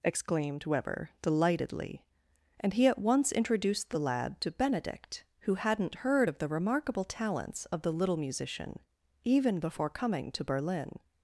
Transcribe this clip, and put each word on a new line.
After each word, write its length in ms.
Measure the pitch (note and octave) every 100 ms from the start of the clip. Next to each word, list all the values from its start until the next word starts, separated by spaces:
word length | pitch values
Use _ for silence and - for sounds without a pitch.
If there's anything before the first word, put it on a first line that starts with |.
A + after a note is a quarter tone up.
exclaimed 600 | E3 - - E3 D3 C#3+
Weber 440 | D3+ C#3+ - G1+ D#3 _
delightedly, 840 | - D#3 E3+ E3+ C3 - D#3 - _ _ _ _ _ _
and 140 | G3+
he 140 | G3+ C4
at 120 | -
once 320 | G#3 C4+ C#4
introduced 580 | - A3+ A3 G3 G#3 -
the 100 | D#3+
lad 400 | C#3+ B2 B2 -
to 100 | E3
Benedict, 720 | - C#4 G3 - - - - _ _
who 140 | -
hadn't 400 | F#3+ G#3+ A3 F3+
heard 360 | - B3+ C#4 G#3+
of 120 | D3
the 100 | D3+
remarkable 560 | D3+ G3 C#4 C#4+ G#3
talents 600 | F#3+ - A3 D#3 - - -
of 180 | E3+
the 100 | E3+
little 240 | D#3+ F#3+ E3
musician 640 | C#3 - C3 - - - _ _ _ _
even 340 | A#3 C4+ C4 F3+
before 300 | D#3+ - D3+
coming 420 | - A#3+ E3 -
to 140 | -
Berlin. 540 | C#3 C3+ D3+ F3+ - - _ _